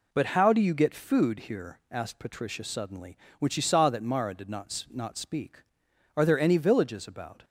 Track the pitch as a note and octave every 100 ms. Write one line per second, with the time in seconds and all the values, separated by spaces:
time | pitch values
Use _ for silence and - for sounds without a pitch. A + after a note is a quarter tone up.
0 | _ - C3+ F#3 G3+ A3+ G3 D3 D3+ -
1 | - B3+ C3 G#2+ - G#2 F2 - _ B2
2 | A2+ - A#2+ - A2 - G#2+ - G2+ F#2+
3 | F2+ - - _ C#3+ - - E3 D#3 A#2
4 | A2+ C3 A2 F#2 G2 G#2 G2 - - B2+
5 | A2+ - - D#3 G#2 - _ _ _ _
6 | _ - D#3+ C#3+ D#3 F3+ D#3 B3+ C#3 G#2
7 | - G2 E2 - _